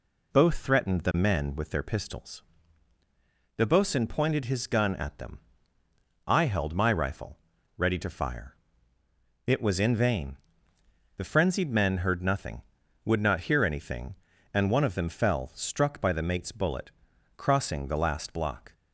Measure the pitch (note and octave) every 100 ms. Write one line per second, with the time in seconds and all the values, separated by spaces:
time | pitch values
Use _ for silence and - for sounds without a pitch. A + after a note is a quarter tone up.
0 | _ _ _ C3 E3+ - - C3+ - F2+
1 | F2+ E2+ G#2 E2 C#2+ C#2+ D2+ D2+ - G#2+
2 | - B1+ - - _ _ _ _ _ _
3 | _ _ _ _ _ - A2 F3 G3+ C#3
4 | A2+ - D3+ D3+ B2 C3 - A2+ G#2 F#2+
5 | D2 - - - _ _ _ _ _ _
6 | _ _ - B2+ D#3 F#2 D2+ E2+ A2+ F#2
7 | C#2 - - - _ _ _ - F#2 F2+
8 | F#2 - C#2 A#1 A#1 _ _ _ _ _
9 | _ _ _ _ - B2 G#2+ F#2 G#2+ A2+
10 | B2 G#2+ C#2 C#2 _ _ _ _ _ _
11 | _ - F#2+ D#3 F3+ F#3 E3 A2 G2 F#2
12 | F#2 F2+ F#2 G2 - A1 - _ _ _
13 | - A2 G#2 F#2+ - D3 G2 D2 - B1
14 | C2 - _ _ _ G2+ G2 B2 C#3+ F#2+
15 | E2+ - A2 D2 B1+ - - - C#3+ -
16 | F#2+ E2 E2 F2+ - G#2 F#2 B1+ - _
17 | _ _ _ - - C#3 - D2 C#2 D2
18 | E2 D2+ - E2 D#2 B1 - _ _